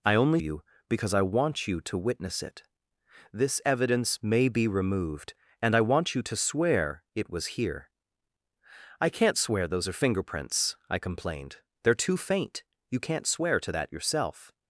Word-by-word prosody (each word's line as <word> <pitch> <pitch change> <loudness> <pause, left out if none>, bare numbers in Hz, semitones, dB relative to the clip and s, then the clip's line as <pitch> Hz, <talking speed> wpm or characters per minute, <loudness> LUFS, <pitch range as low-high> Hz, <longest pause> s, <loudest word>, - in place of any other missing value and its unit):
I 105 -1 +5
only 145 +9 +5
you, 75 - -4 0.3
because 110 -3 -1
I 100 - +5
want 125 +11 +1
you 90 -5 -2
to 95 - -5
witness 95 -1 -3
it. - - -12 0.7
This 135 +6 +1
evidence 125 -3 +2
may 115 +4 +4
be 115 -1 +1
removed, 95 -6 -2 0.3
and 115 0 +3
I 115 - +7
want 140 +10 +3
you 125 - -1
to 110 - -6
swear 160 +10 +1
it - - -4
was - - -5
here." - - -4 1.1
"I - - +3
can't 225 -3 +3
swear 100 -6 +2
those 90 +2 -2
are 95 - -6
fingerprints," 115 -9 +1
I - - 0
complained. 85 -6 -8 0.3
"They're 115 +1 +4
too 185 -1 +1
faint. 190 -1 -2 0.3
You 125 - -2
can't 160 +5 -4
swear 170 +1 +2
to - - -6
that - - -4
yourself." - - -2
115 Hz, 165 wpm, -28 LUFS, 95-135 Hz, 1.1 s, I